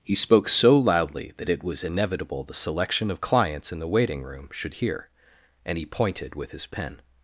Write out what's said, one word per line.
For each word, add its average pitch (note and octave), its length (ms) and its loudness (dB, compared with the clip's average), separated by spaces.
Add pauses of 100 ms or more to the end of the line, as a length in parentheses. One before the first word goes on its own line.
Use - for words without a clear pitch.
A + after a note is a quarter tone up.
He G2+ 120 -2
spoke - 340 6
so C3 300 8
loudly E2+ 600 0
that - 120 -6
it D2+ 120 -2
was E2+ 220 -4
inevitable E2+ 600 -4
the - 100 -8
selection F#2 560 0
of F2 100 -6
clients E2 520 -2
in E2 80 -10
the E2 80 -8
waiting F2+ 340 0
room C2+ 300 -14
should - 220 -10
hear, - 360 -6 (560)
and F2 120 -4
he D#2 80 -6
pointed F2+ 500 -4
with C#2 160 -10
his D2+ 140 -8
pen. - 360 -10 (220)